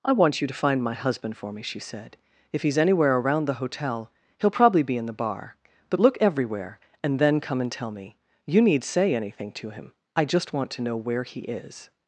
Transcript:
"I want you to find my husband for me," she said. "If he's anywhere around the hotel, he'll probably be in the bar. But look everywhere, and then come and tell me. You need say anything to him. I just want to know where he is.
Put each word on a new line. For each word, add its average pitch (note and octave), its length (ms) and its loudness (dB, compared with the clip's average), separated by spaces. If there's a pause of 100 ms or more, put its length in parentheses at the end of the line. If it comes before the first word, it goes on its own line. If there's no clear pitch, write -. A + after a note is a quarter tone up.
"I C4+ 100 2
want E3+ 280 4
you C#3+ 60 0
to B2 60 -6
find C3+ 280 2
my A#2 120 -2
husband A2+ 440 -2
for G#2 160 -8
me," G#2 80 -10
she - 180 -10
said. - 380 -14 (340)
"If D3+ 120 -4
he's D3 140 2
anywhere D#3 400 4
around C#3 280 2
the C3+ 100 -2
hotel, B2 560 -6 (280)
he'll G#3 100 2
probably G3+ 340 6
be B2+ 140 0
in A#2 80 -4
the A2+ 80 -6
bar. G#2+ 420 -6 (340)
But F3+ 120 0
look B3+ 220 6
everywhere, A2 580 0 (240)
and C#3 160 0
then D3 220 4
come C3 200 -4
and B2 100 -4
tell A#2 200 -8
me. G2 260 -14 (280)
You F3 160 4
need E3 220 4
say F3+ 300 0
anything G#2 400 -6
to A2 180 -12
him. - 220 -16 (220)
I D#3+ 100 2
just E3+ 280 -2
want C3 180 -4
to - 100 -10
know A#2 160 -4
where A#2+ 260 -4
he B2 180 -12
is. - 500 -12 (160)